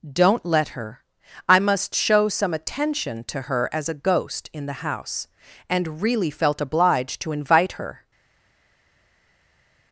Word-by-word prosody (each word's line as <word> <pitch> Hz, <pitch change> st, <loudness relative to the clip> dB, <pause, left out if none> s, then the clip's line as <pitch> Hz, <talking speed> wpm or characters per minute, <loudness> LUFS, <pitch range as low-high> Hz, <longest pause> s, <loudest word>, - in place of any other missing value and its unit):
"Don't 180 Hz, -, +4 dB
let 155 Hz, -3 st, +2 dB
her; 115 Hz, -1 st, -11 dB, 0.4 s
I 185 Hz, 0 st, +9 dB
must 200 Hz, -1 st, 0 dB
show 210 Hz, 0 st, +4 dB
some 200 Hz, -3 st, -1 dB
attention 270 Hz, -, -3 dB
to 135 Hz, +2 st, -6 dB
her 125 Hz, -2 st, -1 dB
as 155 Hz, -2 st, -3 dB
a 165 Hz, -, -3 dB
ghost 175 Hz, +4 st, -2 dB
in 150 Hz, -2 st, -8 dB
the 140 Hz, -2 st, -8 dB
house, -, -, -5 dB, 0.4 s
and 170 Hz, -3 st, -2 dB
really 220 Hz, -7 st, 0 dB
felt 150 Hz, -1 st, 0 dB
obliged 150 Hz, -3 st, +1 dB
to 160 Hz, -, -4 dB
invite 160 Hz, +4 st, +3 dB
her. -, -, -11 dB
160 Hz, 140 wpm, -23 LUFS, 145-190 Hz, 0.4 s, I